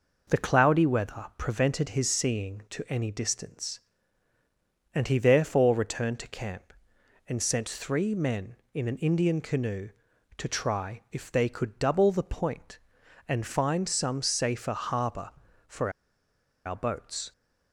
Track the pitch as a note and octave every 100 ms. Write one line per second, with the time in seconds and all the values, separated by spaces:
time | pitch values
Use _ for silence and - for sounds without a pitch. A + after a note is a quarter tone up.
0 | _ _ _ - - C3+ C3+ D#3 D#3+ B2
1 | G2+ - - - - A2 C3+ - C#3+ C#3
2 | B2 - C3+ A2 G2 G2+ - - - B2+
3 | A2+ G2+ A2+ - A2 - - - _ _
4 | _ _ _ _ _ _ _ _ _ D#3
5 | B2 C3 B2 C#3 D#3 C#3 B2 A2+ G#2+ -
6 | A#2 A#2+ - - A2+ F#2 _ - _ _
7 | _ _ - A#2+ - A#2+ A2 - - C#3
8 | G#3 G#3 D3 A2 F#2+ - _ D#3+ A#2+ C3
9 | D#3 E3 F3 D#3+ - C#3+ A#2+ G2 G2+ -
10 | _ _ _ - - - C3 G2+ F#2+ A#2
11 | _ C#3+ - B2+ A#2+ - A#2 - C3+ D#3+
12 | G3+ F#3 - - E3 - - - _ _
13 | _ - - A#2 G#2+ - C#3 E3+ F#3 -
14 | C#3 C3+ C3 - B2 B2 - G#2+ - B2
15 | A#2+ G2 F2 - - _ _ - A2+ -
16 | _ _ _ _ _ _ F#2 F#2+ A#2+ F#2+
17 | - - - _ _ _ _